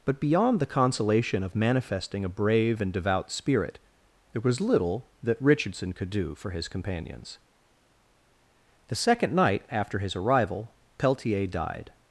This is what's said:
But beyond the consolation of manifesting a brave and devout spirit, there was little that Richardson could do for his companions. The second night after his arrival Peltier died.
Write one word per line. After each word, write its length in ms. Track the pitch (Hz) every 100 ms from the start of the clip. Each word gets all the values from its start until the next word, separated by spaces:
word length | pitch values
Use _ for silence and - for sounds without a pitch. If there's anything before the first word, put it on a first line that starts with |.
But 140 | - 139
beyond 400 | 147 170 240 220
the 60 |
consolation 760 | 139 143 127 - 107 110 117 101
of 120 | 95
manifesting 680 | 107 113 127 - 95 - 101
a 40 | 95
brave 520 | 95 104 113 113 110
and 100 | 98
devout 400 | 92 90 95 -
spirit, 480 | - - 127 85 - _ _ _ _ _
there 100 | 123
was 200 | 123 123
little 500 | 214 190 87 104 - _
that 200 | 117 113
Richardson 520 | 135 147 104 92 92
could 160 | 90 92
do 260 | 104 78
for 160 | 76 104
his 160 | 85 82
companions. 720 | 95 98 87 64 60 - - _ _ _ _ _ _ _ _ _ _ _ _ _ _ _
The 80 |
second 380 | - - 233 -
night 320 | 170 151 101 -
after 300 | 113 101 101
his 160 | 98
arrival 580 | 92 101 131 101 98 113 _ _ -
Peltier 500 | 135 135 120 101 98
died. 460 | 90 80 50 80 _ _